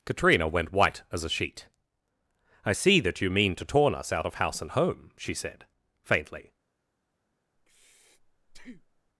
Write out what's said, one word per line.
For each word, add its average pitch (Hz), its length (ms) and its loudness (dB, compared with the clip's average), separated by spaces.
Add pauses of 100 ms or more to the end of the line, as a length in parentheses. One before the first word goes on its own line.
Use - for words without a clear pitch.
Katrina 120 420 2
went 82 260 0
white 95 380 2
as 85 120 -6
a 82 60 -6
sheet. - 380 -6 (960)
"I 107 80 2
see 190 280 4
that 90 200 -2
you 95 80 0
mean 95 260 2
to - 100 -10
torn 143 300 2
us 67 160 -8
out 85 160 -2
of 85 100 -6
house 85 260 -4
and 78 100 -10
home," 147 440 -2
she - 180 -8
said, - 320 -10 (360)
faintly. 78 500 -4 (2750)